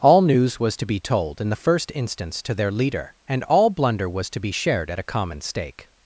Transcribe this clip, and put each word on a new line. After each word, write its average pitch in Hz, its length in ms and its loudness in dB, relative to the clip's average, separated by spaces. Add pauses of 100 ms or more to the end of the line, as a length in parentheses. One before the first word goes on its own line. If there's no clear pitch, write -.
All 175 220 8
news 127 360 4
was 113 180 0
to 110 100 -4
be 101 120 -2
told 85 400 -2
in 107 120 -2
the 107 100 -4
first 170 320 0
instance 110 500 -6
to 120 120 -4
their 101 160 -2
leader 107 420 -2 (140)
and 131 160 -2
all 202 260 4
blunder 117 400 0
was 92 220 -4
to - 80 -8
be 98 120 -4
shared 92 380 -2
at 85 80 -6
a - 60 -8
common 87 380 -6
stake. - 480 -10 (160)